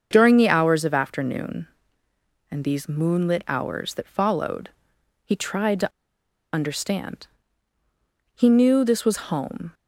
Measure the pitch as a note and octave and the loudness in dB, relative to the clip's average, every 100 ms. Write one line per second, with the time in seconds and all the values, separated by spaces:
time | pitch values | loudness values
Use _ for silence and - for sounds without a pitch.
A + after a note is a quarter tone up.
0 | _ A3 A#3 A#3+ A3 D#3+ D#3+ D#3+ D#3 C#3+ | _ 6 8 6 6 4 2 2 0 -2
1 | C3+ - C3 - - - E3 _ _ _ | -2 -6 -6 -6 -8 -10 -12 _ _ _
2 | _ _ _ _ _ D3 C#3+ C#3+ D3 D3+ | _ _ _ _ _ -6 -4 -4 -4 -2
3 | E3 F3 F3 F3 - C3+ - E2 - - | 0 0 0 -2 -2 -4 -4 -8 -8 -10
4 | - - G3+ F3 - G1+ - _ _ _ | -6 -2 0 -2 -4 -8 -12 _ _ _
5 | _ _ _ G3+ - G3 G#3+ G3 - _ | _ _ _ -6 -4 -4 -2 -2 -4 _
6 | _ _ _ _ _ D#3+ D3 - - G3 | _ _ _ _ _ -6 -4 -6 -6 -6
7 | - - - _ _ _ _ _ _ _ | -8 -16 -20 _ _ _ _ _ _ _
8 | _ _ _ _ A#3+ A#3+ B3+ C4+ A#3+ A3+ | _ _ _ _ 4 6 4 2 2 0
9 | A3+ G3+ - D#3 - - E3+ _ | 0 -2 -4 -6 -6 -10 -14 _